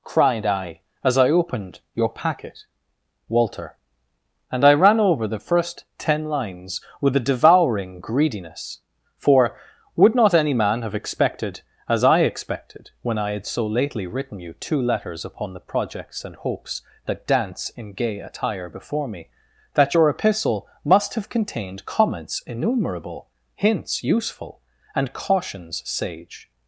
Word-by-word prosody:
cried 115 -4 +2
I, 95 -5 -2 0.2
as 130 -1 +3
I 130 -1 +6
opened 145 - 0
your - - 0
packet, - - -6 0.6
Walter; 115 -1 -1 0.7
and 130 +2 +2
I 145 - +11
ran 195 +9 +7
over 170 - +3
the 110 0 -4
first 175 - -1
ten 155 0 0
lines 95 -11 -4 0.2
with 140 -1 +2
a 135 -2 +1
devouring 125 - +5
greediness: 105 - -3 0.4
for, 130 -4 +5 0.4
would 220 - +7
not 220 -6 +5
any 150 -4 +4
man 110 0 +2
have 110 -2 -5
expected, 105 - -2 0.3
as - - +1
I - - +7
expected - - -4
when 115 -3 -1
I 105 0 -2
had 105 -1 -7
so 115 -3 -2
lately 115 -3 -1
written 130 -1 -6
you 85 -2 -11
two 150 - -2
letters 120 -9 -2
upon 100 -3 -8
the 90 - -11
projects - - -5
and - - -11
hopes - - -5 0.2
that - - -5
dance - - 0
in 105 -4 -11
gay 105 -1 -3
attire 90 -4 -5
before 145 - -5
me, 90 -8 -11 0.5
that 140 0 +4
your 160 -2 +6
epistle 215 +7 0 0.2
must 200 +3 +4
have 220 -2 -4
contained 110 - -4
comments - - 0
innumerable, 120 - -3 0.3
hints 215 +1 0
useful, 230 0 -2 0.3
and - - -1
cautions 100 - -2
sage. - - -6
125 Hz, 145 wpm, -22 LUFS, 100-155 Hz, 0.7 s, I